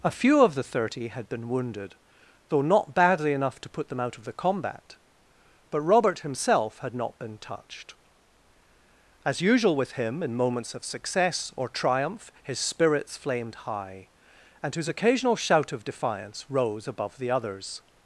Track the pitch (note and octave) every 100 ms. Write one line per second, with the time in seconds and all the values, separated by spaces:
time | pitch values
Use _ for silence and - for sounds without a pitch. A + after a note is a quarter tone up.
0 | E3 - B3 D4 A#3 C#3 - C3 A2 -
1 | A2+ A#2+ A2 A#2 A#2 B2+ B2 G#2 G2 -
2 | _ _ - _ _ D3 D3 G#3 - D#3+
3 | F3 F#3 D3+ C#3 C3+ - - - D3 C3
4 | B2 - A2+ - F3+ G3 G#2 - _ -
5 | _ _ _ _ _ _ _ D3+ D#3 A3
6 | G#3+ E3+ D3+ C3 - F#3+ A2 - C3 B2
7 | A#2 - A#2 G#2+ - - - - - -
8 | _ _ _ _ _ _ _ _ _ _
9 | _ _ D3 C3+ F3+ B3 G#3 C#3+ B2+ -
10 | A2+ C#3+ D#3 A#2 B2 A#2+ A2+ B2 - A#2+
11 | - F#3+ F3+ - - - B2 - D3 C3
12 | C#3+ A3 - _ - B2 - - E3 D3
13 | - - D3 B2 A#2 - - G#2 F#2+ F#2+
14 | F#2 _ _ - - _ D3 E3+ D#3 -
15 | A3 B3+ B3+ G#3+ - E3 - B2+ C3 -
16 | C3 G2+ G#2 - - C3+ A#2+ G#2+ A#2+ G#2+
17 | G#2 - B2 B2+ A2 F#2+ - - _ _